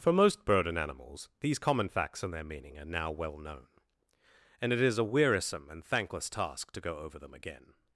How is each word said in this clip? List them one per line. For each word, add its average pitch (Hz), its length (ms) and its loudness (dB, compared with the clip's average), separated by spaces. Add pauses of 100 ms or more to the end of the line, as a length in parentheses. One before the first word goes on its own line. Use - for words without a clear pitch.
For 170 100 4
most 190 340 6
bird 95 200 6
and 85 140 0
animals 71 500 -8 (120)
these 143 180 0
common 123 280 2
facts - 360 -2
and 92 100 -4
their 80 100 -6
meaning 71 360 -12
are 73 60 -12
now 80 260 -4
well 78 260 -6
known, 76 300 -14 (920)
and 123 140 0
it 120 80 2
is 123 160 4
a 117 60 4
wearisome 104 680 2
and 80 160 -14
thankless 98 420 -2
task 82 440 -6
to 101 100 -10
go 82 160 -6
over 76 220 -10
them 69 160 -16
again. 65 400 -14 (200)